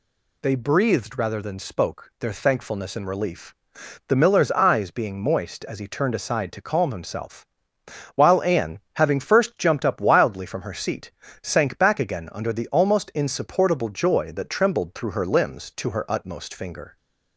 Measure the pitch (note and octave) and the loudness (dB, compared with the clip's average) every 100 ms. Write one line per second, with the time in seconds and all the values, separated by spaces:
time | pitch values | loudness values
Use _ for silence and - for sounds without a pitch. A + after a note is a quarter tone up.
0 | _ _ _ _ C#3 C3 A#2 D#3 A3+ D#3 | _ _ _ _ -2 0 2 4 4 2
1 | G#2 B2+ A2+ G#2+ G2+ F#2+ - - G2 - | 0 -4 -2 -2 -6 -8 -8 -2 -2 -2
2 | - _ A#2 G2+ C#3 C3 - G2+ F#2+ A2 | -20 _ -8 0 0 0 -4 -6 -4 -6
3 | F#2+ G2 G#2 E2+ - _ _ - - - | -6 -4 -4 -6 -16 _ _ -20 -18 -18
4 | _ C3 E3 G3+ D3 - F#3 B2+ F#2 - | _ 4 4 4 2 2 4 2 -2 -4
5 | G#2+ G2 A2 D#3 F2 - - G2+ G2+ - | -6 -4 0 0 -2 -12 -12 -10 -10 -4
6 | C#3 A2 - A#2 F#2 - - D#3+ E3 G2+ | -2 -2 -2 -4 -4 -8 -4 0 0 -4
7 | E2 - D2 - _ _ _ _ - - | -8 -10 -10 -16 _ _ _ _ -20 -20
8 | - - D3+ F#3 F3+ F3 D#2+ D#2+ _ - | -10 4 6 6 4 0 0 -8 _ 0
9 | D3+ C#3 - A3 A3+ _ F3 D3 D3 - | 2 2 4 4 4 _ 0 2 0 0
10 | G2+ E3 C#3+ F#2+ F#2 F#2+ F#2+ G2 - C#3+ | 4 6 4 0 -8 -8 -10 -8 -6 -6
11 | - _ - - - E3+ C#3 - F#3+ G#3 | -12 _ -20 -16 0 2 2 2 2 2
12 | A2 F2+ E2 G2+ A2+ A2 A2+ D3+ G3 G#3 | -2 -4 -8 -6 -4 -4 0 2 4 2
13 | - D#3 C#3+ - A2+ - F#3+ D3+ A#2 G2 | 0 -4 -4 -4 -4 2 2 2 -2 0
14 | F3 C3+ D#2+ D#2+ - - F#3+ G2 E2+ - | 2 2 0 -8 -8 0 0 0 -4 -6
15 | A2 F#2 F2+ D3 F#2 C2 - - B2 G2 | -4 -2 0 0 0 -6 -14 -6 -4 -4
16 | - G#2+ F#2 D#2+ - - F#2 D#2+ C#2+ _ | -4 -6 -6 -12 -12 -10 -10 -10 -16 _
17 | _ _ _ | _ _ _